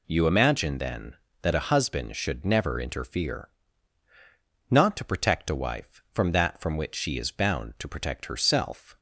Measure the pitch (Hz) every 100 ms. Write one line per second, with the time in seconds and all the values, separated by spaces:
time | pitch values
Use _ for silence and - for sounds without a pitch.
0 | - 80 80 95 135 139 76 67 65 58
1 | 55 - _ _ 87 87 - 143 135 73
2 | 57 53 - 65 87 110 87 62 62 67
3 | 62 90 78 - - _ _ _ _ _
4 | _ - - _ _ _ _ 131 190 -
5 | - 95 - 82 - 71 64 57 - -
6 | _ - 92 87 85 - 85 78 78 -
7 | - 65 58 - 101 73 57 - 71 -
8 | - 64 - - - - - - - -